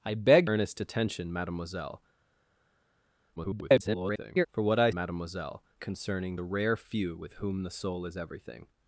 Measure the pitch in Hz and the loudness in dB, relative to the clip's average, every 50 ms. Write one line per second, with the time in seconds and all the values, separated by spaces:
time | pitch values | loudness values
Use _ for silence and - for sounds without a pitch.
0 | _ 110 110 110 101 127 143 180 180 113 107 107 104 - - - 104 - - 113 | _ -4 -4 2 8 10 10 10 10 6 4 4 2 0 -2 -6 -6 -2 0 0
1 | 113 104 - - 87 85 85 87 90 87 87 85 85 85 95 90 78 - - - | 0 0 0 -4 -6 -4 -2 -4 -2 -2 -4 -4 -6 -6 -6 -6 -6 -8 -10 -14
2 | _ _ _ _ _ _ _ _ _ _ _ _ _ _ _ _ _ _ _ _ | _ _ _ _ _ _ _ _ _ _ _ _ _ _ _ _ _ _ _ _
3 | _ _ _ _ _ _ _ 80 85 95 104 104 - - 135 123 - - 107 90 | _ _ _ _ _ _ _ -8 -6 -6 -6 -6 2 4 4 4 4 0 -2 -2
4 | 92 98 104 104 - 110 107 180 175 _ - 113 107 104 110 113 120 117 101 90 | -2 -2 -4 -4 -6 -2 0 0 0 _ 0 0 2 2 4 4 4 4 4 0
5 | 90 87 87 87 85 85 95 92 80 71 - - _ _ _ _ - - 98 - | -2 -2 -4 -6 -6 -6 -6 -8 -8 -8 -10 -12 _ _ _ _ -8 -8 -8 -6
6 | - - 98 92 92 92 90 87 90 87 98 101 104 110 113 - - - 123 110 | -4 -4 -4 -2 -2 -4 -4 -6 -6 -4 -2 0 2 2 0 0 -4 -6 -2 -2
7 | 95 87 82 85 80 76 - - 104 101 95 95 92 87 - - - 95 90 90 | -2 -2 -4 -8 -12 -14 -10 -6 -4 -4 -2 -4 -4 -6 -8 -6 -6 -6 -4 -4
8 | 87 87 87 90 85 80 - - _ - 58 - - _ _ _ _ | -6 -6 -6 -8 -8 -8 -10 -14 _ -14 -14 -14 -16 _ _ _ _